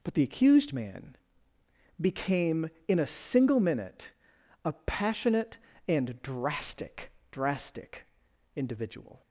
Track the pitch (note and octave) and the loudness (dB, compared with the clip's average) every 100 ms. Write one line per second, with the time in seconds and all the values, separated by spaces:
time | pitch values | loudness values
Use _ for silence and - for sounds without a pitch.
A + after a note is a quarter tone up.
0 | - - C3+ - C4 C#4+ C#4+ C3 G#2 F#2+ | -2 0 -2 4 6 6 4 -6 -8 -12
1 | - - _ _ _ _ _ _ _ - | -18 -20 _ _ _ _ _ _ _ -2
2 | F3+ F3+ - F#3 E3+ D#3+ D#3+ - - F3+ | -2 0 0 2 2 0 -2 -8 0 0
3 | D3 - - B3 C4 C4+ F#3 B2+ F#2 - | 0 -4 2 6 6 4 2 0 -6 -14
4 | - _ _ _ _ _ E3 - - - | -20 _ _ _ _ _ -8 -6 -6 -2
5 | G#3 G#3+ A#3+ A3 A3 - - - - D#3 | -2 0 0 0 -2 -12 -20 -12 -2 0
6 | B2 B2 - B2+ C3 - - - - - | -2 -6 -8 -4 -2 -4 -8 -10 -12 -12
7 | - _ _ C3+ C3+ C#3 - - - - | -18 _ _ -4 -2 -2 -8 -14 -14 -20
8 | - _ _ _ _ - B2+ A2+ A2 - | -20 _ _ _ _ -8 -8 -6 -8 -10
9 | G2 - _ | -18 -20 _